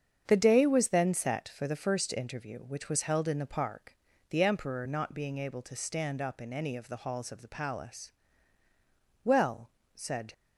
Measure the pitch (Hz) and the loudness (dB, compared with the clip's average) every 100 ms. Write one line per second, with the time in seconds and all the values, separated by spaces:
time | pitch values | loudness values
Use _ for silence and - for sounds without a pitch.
0 | _ _ - 208 220 233 285 262 - 175 | _ _ 2 6 8 8 8 4 6 4
1 | 175 175 139 110 - - 143 151 196 196 | 4 2 0 -2 -6 -8 -4 -2 0 0
2 | - - 123 123 104 117 123 143 - 147 | 0 -4 -6 -8 -10 -12 -8 -10 -2 -2
3 | - 156 160 147 139 - 123 107 - _ | 2 0 0 -2 -2 -2 -4 -6 -18 _
4 | _ _ _ 156 190 208 139 127 123 151 | _ _ _ 2 2 2 -4 -6 -4 -4
5 | - 143 143 139 139 127 - 131 - 160 | -4 -6 -6 -4 -6 -8 -10 -10 -6 -4
6 | 156 139 139 - 117 131 156 123 117 123 | -4 -4 -6 -6 -8 -4 -4 -4 -8 -8
7 | 131 123 120 110 117 - 143 110 104 - | -6 -6 -6 -12 -14 -8 -6 -6 -8 -14
8 | - _ _ _ _ _ _ _ _ _ | -18 _ _ _ _ _ _ _ _ _
9 | _ _ 220 269 151 107 117 _ _ - | _ _ 4 6 4 -2 -16 _ _ -14
10 | - 127 110 - _ | -4 -4 -4 -16 _